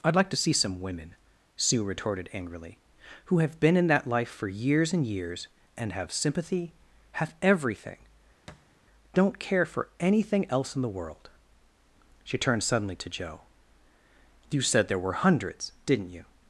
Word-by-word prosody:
"I'd 165 Hz, +2 st, +3 dB
like 190 Hz, +1 st, +4 dB
to -, -, -2 dB
see 160 Hz, -, +3 dB
some 95 Hz, -9 st, +2 dB
women," 85 Hz, -3 st, -10 dB, 0.4 s
Sue 120 Hz, -4 st, +3 dB
retorted 95 Hz, -1 st, -5 dB
angrily, 85 Hz, -4 st, -11 dB, 0.5 s
"who 180 Hz, -, +2 dB
have 160 Hz, -1 st, +1 dB
been 160 Hz, +4 st, +6 dB
in 175 Hz, -, +5 dB
that 145 Hz, -3 st, +4 dB
life 120 Hz, 0 st, 0 dB
for 110 Hz, -, -7 dB
years 140 Hz, -, +1 dB
and 165 Hz, -6 st, +2 dB
years, 90 Hz, -5 st, -6 dB, 0.3 s
and -, -, -5 dB
have -, -, -7 dB
sympathy, 170 Hz, +3 st, -2 dB, 0.4 s
have 160 Hz, -1 st, -4 dB
everything, 160 Hz, -, +1 dB, 1.1 s
don't 190 Hz, +1 st, +4 dB
care 180 Hz, -4 st, +1 dB
for -, -, -6 dB
anything 200 Hz, +1 st, +2 dB
else 130 Hz, +1 st, -1 dB
in 135 Hz, -, -2 dB
the 125 Hz, -, -1 dB
world!" 85 Hz, -7 st, -10 dB, 0.9 s
She -, -, -4 dB
turned 110 Hz, -4 st, +1 dB
suddenly 105 Hz, -7 st, 0 dB
to -, -, -10 dB
Joe. -, -, -9 dB, 1.1 s
"You 140 Hz, -3 st, 0 dB
said 110 Hz, -, +4 dB
there 95 Hz, -, -1 dB
were 95 Hz, -, -2 dB
hundreds, 150 Hz, -, +2 dB
didn't 90 Hz, -3 st, 0 dB
you?" 85 Hz, -2 st, -16 dB
130 Hz, 160 wpm, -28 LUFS, -, 1.1 s, been